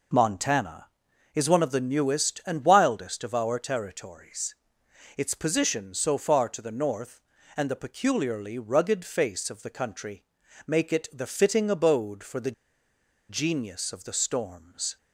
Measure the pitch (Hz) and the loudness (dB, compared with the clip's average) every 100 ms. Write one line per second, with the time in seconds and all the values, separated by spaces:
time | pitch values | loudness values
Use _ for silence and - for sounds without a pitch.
0 | _ 131 110 95 - 139 90 85 - _ | _ 4 4 2 0 0 0 -12 -20 _
1 | _ _ _ 151 143 175 156 131 127 143 | _ _ _ -2 4 4 4 0 0 0
2 | 135 147 - - - 160 135 196 160 107 | 0 0 -2 -4 -6 0 6 8 6 0
3 | 92 - 117 120 113 120 - 131 98 - | -8 -10 -4 -2 0 -2 -4 -6 -6 -12
4 | 98 82 - - - - _ _ _ _ | -16 -18 -16 -8 -8 -8 _ _ _ _
5 | - - 139 - 160 233 277 113 98 92 | -14 -6 -4 -2 0 2 0 -2 -6 -2
6 | 160 139 - 143 117 - 113 113 147 107 | 0 0 4 4 4 -4 -8 -2 -2 -2
7 | 120 - _ _ - - 143 135 127 - | -10 -16 _ _ -12 -4 -4 -4 -8 -2
8 | 254 254 131 107 101 123 110 139 175 208 | 0 2 0 -2 -6 -10 2 2 4 -2
9 | - - 135 92 - 110 117 - 123 - | -2 0 0 -2 -8 -10 -12 -6 -6 -6
10 | 107 98 _ _ _ - - 160 160 160 | -12 -12 _ _ _ -18 0 0 2 -2
11 | - - 127 - 196 226 214 185 160 139 | -2 -10 -8 2 4 4 2 4 4 4
12 | 104 101 - 131 127 113 _ _ _ _ | 0 -10 -8 -6 -6 -8 _ _ _ _
13 | _ _ _ 95 160 156 107 87 - 95 | _ _ _ -2 0 0 -4 -6 -8 -8
14 | - - - 131 101 90 85 - - - | -6 -2 0 -2 -4 -12 -20 -8 -8 -8
15 | _ | _